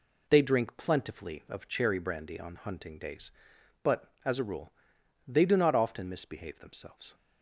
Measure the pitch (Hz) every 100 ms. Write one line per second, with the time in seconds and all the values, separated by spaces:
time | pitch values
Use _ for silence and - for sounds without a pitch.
0 | _ _ _ 151 131 131 113 - - 147
1 | 117 - 90 76 - 101 - - 117 95
2 | 87 80 78 82 85 87 107 90 85 78
3 | 76 73 - _ - _ _ _ 151 123
4 | - _ - 127 110 82 76 _ _ _
5 | _ _ - 131 170 196 170 131 113 -
6 | 92 92 - - 82 - - - - _
7 | - _ _ _